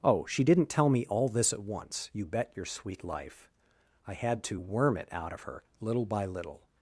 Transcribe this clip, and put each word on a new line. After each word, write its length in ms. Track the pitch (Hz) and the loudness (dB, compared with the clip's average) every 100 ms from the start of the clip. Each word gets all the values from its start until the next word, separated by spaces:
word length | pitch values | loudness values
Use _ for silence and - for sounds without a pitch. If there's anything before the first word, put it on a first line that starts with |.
Oh, 220 | 156 95 | 4 4
she 180 | - - | 0 0
didn't 220 | 135 175 | 6 6
tell 240 | 147 - 147 | 6 4 6
me 160 | 127 | 4
all 240 | 123 104 131 | 2 0 2
this 240 | 113 113 | 2 0
at 80 | 110 | 0
once, 480 | 101 98 - - - | -6 -8 -8 -12 -8
you 140 | 104 | -8
bet 260 | 87 110 120 | -4 -4 -4
your 100 | - | -8
sweet 380 | 87 - 104 92 | -10 -8 -10 -8
life. 480 | 87 78 69 - - _ _ _ _ _ - | -6 -6 -8 -16 -20 _ _ _ _ _ -12
I 60 | |
had 300 | 95 117 117 | -4 -2 -2
to 160 | - 95 | -2 -8
worm 380 | 92 107 143 95 | -4 2 2 2
it 120 | - | -4
out 220 | 87 82 | -8 -8
of 100 | - | -10
her 220 | - - _ _ | -12 -14 _ _
little 260 | 110 120 110 | -4 -2 -2
by 180 | 107 | -2
little. 440 | 98 90 85 71 _ _ | -2 -6 -10 -14 _ _